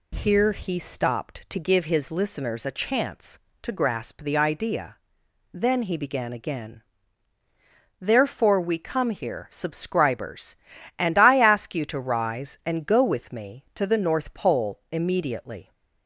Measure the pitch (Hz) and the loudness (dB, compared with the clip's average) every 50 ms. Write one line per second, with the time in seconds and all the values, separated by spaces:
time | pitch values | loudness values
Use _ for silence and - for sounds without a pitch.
0 | _ _ - - - 208 202 202 208 214 202 - - - 180 175 - - - - | _ _ -8 -2 0 2 4 4 4 2 0 -2 -4 -4 -4 -2 -2 -4 -2 0
1 | - 147 123 107 - - _ - - _ - 185 151 - 185 185 160 156 170 151 | 0 0 0 -2 -6 -8 _ -20 -12 _ -8 -4 2 2 2 2 4 2 0 0
2 | 139 - 160 175 202 196 - - 135 120 113 117 - 139 - - - - 269 247 | 0 -2 -2 -2 -2 -2 -2 -4 -4 -4 -4 -2 -4 -4 -4 -4 -6 -4 -2 -2
3 | 160 104 82 _ - - - - _ _ _ _ - - 202 185 156 131 117 113 | -2 -4 -6 _ -6 -6 -6 -6 _ _ _ _ -10 -8 -4 0 0 0 0 -2
4 | 110 - - - 147 147 143 147 151 156 156 151 220 226 185 110 87 - - _ | -4 -6 -8 -6 -6 -2 0 2 2 2 0 -2 -2 -2 -2 -4 -6 -10 -16 _
5 | _ _ _ _ _ _ _ _ _ _ - 175 196 247 262 254 233 180 180 151 | _ _ _ _ _ _ _ _ _ _ -8 -2 0 0 0 0 -2 -4 -4 -4
6 | 180 - - 131 123 120 123 117 - 151 139 123 110 107 - 113 _ _ _ _ | -4 -4 -4 -4 -4 -4 -8 -6 -6 -6 -6 -6 -8 -10 -14 -20 _ _ _ _
7 | _ _ _ _ _ _ _ _ _ _ _ _ _ _ _ _ _ _ _ _ | _ _ _ _ _ _ _ _ _ _ _ _ _ _ _ _ _ _ _ _
8 | 185 196 220 240 285 262 - - 233 208 202 190 170 175 170 165 - - - 262 | 0 4 4 4 4 2 0 2 4 4 4 4 2 -2 -4 -4 -6 -6 -2 -2
9 | 254 233 208 - 151 117 98 82 90 - - - - 160 - - - - - 175 | 0 0 -2 -4 -6 -8 -8 -8 -10 -8 -6 -4 -4 -4 -4 -6 -8 0 4 4
10 | 151 139 123 101 101 80 80 - - - - _ _ _ - - - - _ - | 4 4 2 -2 -6 -12 -10 -10 -10 -10 -10 _ _ _ -20 -20 -20 -20 _ -4
11 | 180 170 165 202 208 247 269 269 240 214 208 202 - - - 170 147 - - 139 | -2 0 6 8 8 8 8 8 6 6 6 4 0 -2 -2 -4 -4 -2 -4 -6
12 | 123 131 120 117 113 113 113 120 139 - - _ _ 175 165 165 151 - 208 240 | -2 0 0 0 0 -2 -4 -6 -8 -8 -10 _ _ -4 -4 -4 0 2 4 4
13 | 269 220 151 117 - - - 113 104 98 104 131 _ _ _ - 202 190 220 220 | 4 4 2 -2 -4 -8 -10 -10 -10 -10 -14 -16 _ _ _ -6 0 0 0 0
14 | 190 165 160 160 - - _ - - 190 156 127 110 104 98 _ _ _ - 160 | 2 0 0 0 -2 -6 _ 0 2 2 4 4 0 -2 -4 _ _ _ -4 -2
15 | 170 180 185 185 160 139 117 92 _ 127 113 90 - _ _ _ _ _ _ _ | 0 0 0 0 -2 -2 -6 -6 _ -10 -12 -12 -12 _ _ _ _ _ _ _
16 | _ | _